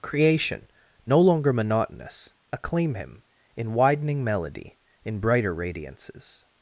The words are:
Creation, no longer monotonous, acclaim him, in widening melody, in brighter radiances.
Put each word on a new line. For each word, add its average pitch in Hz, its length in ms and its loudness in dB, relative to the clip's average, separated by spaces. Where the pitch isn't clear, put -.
Creation, - 680 0
no 135 140 4
longer 160 340 4
monotonous, - 800 -2
acclaim 165 440 -2
him, 65 280 -12
in 113 180 -6
widening 143 500 2
melody, 92 540 -4
in 110 160 -6
brighter 110 340 2
radiances. 82 920 -10